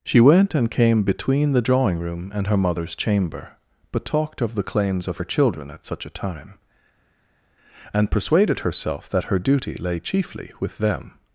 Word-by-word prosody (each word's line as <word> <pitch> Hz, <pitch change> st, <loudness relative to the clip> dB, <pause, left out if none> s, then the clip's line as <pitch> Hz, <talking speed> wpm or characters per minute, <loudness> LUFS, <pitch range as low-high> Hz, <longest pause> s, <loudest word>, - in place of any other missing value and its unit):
She 120 Hz, -, +5 dB
went 170 Hz, +10 st, +7 dB
and 120 Hz, -5 st, +1 dB
came 115 Hz, -3 st, +4 dB
between 135 Hz, +9 st, +1 dB
the 125 Hz, -2 st, +4 dB
drawing 130 Hz, -8 st, +2 dB
room 85 Hz, +2 st, -6 dB
and 100 Hz, -1 st, -3 dB
her 105 Hz, -1 st, +2 dB
mother's 85 Hz, -3 st, -1 dB
chamber, 100 Hz, -7 st, -2 dB, 0.4 s
but -, -, -3 dB
talked 155 Hz, -1 st, -2 dB
of 115 Hz, -1 st, -2 dB
the 100 Hz, -, -1 dB
claims 95 Hz, -4 st, -1 dB
of -, -, -5 dB
her -, -, -5 dB
children 75 Hz, -1 st, 0 dB
at 75 Hz, -, -12 dB
such -, -, -6 dB
a -, -, -13 dB
time, 90 Hz, -7 st, -7 dB, 1.4 s
and 105 Hz, 0 st, +1 dB
persuaded 160 Hz, -, +3 dB
herself 85 Hz, -, -2 dB
that -, -, 0 dB
her 95 Hz, -, +1 dB
duty 135 Hz, +8 st, 0 dB
lay 90 Hz, -2 st, -3 dB
chiefly 190 Hz, -, -4 dB
with -, -, -5 dB
them. -, -, -2 dB
105 Hz, 180 wpm, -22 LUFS, 90-135 Hz, 1.4 s, went